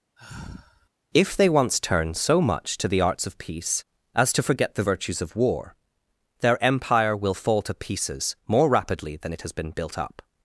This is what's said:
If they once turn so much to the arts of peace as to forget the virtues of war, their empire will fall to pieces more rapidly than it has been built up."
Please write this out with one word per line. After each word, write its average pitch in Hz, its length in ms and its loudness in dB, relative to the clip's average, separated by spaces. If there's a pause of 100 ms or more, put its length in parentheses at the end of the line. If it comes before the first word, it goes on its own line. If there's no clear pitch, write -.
(1120)
If 175 240 2
they 196 120 6
once 143 300 2
turn 80 360 0
so 170 260 2
much 110 380 -2
to 101 100 -2
the 92 120 2
arts 87 260 0
of 95 100 -10
peace - 480 -8 (300)
as 117 180 2
to - 80 2
forget 131 340 0
the 107 80 0
virtues 98 400 -2
of 85 140 -6
war, 104 400 0 (640)
their 120 240 2
empire 117 540 2
will 98 180 0
fall 107 280 0
to - 120 -6
pieces - 640 -6 (100)
more 135 220 4
rapidly 90 480 0
than 85 160 -8
it 82 120 -8
has 82 120 -10
been 80 180 -6
built 80 300 -6
up." - 260 -8 (180)